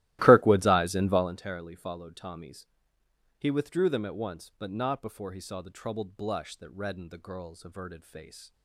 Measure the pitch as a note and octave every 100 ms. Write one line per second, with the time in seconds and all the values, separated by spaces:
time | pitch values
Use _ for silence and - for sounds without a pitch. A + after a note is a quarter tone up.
0 | _ - - A#2 A2 G2+ G2 F2+ F2 F#2+
1 | F#2+ F#2 F2+ F2+ G2+ F2 E2+ E2+ F#2 F2
2 | E2+ E2 F#2+ E2+ D#2 C2 - _ _ _
3 | _ _ _ _ C#3+ C#3+ - E3+ F#3 C3
4 | G#2 F2+ A2 E2 - _ G#2 G#2 B2+ C#3
5 | A2 - G2 F#2+ - F#2+ F2 - A#2 G#2+
6 | G2 F#2+ G#2 F#2+ D2+ - D#2 F2+ G2+ F#2
7 | E2+ F2 G2+ F#2 E2+ E2 F2 F#2+ F2+ E2
8 | - D#2+ D#2 - - _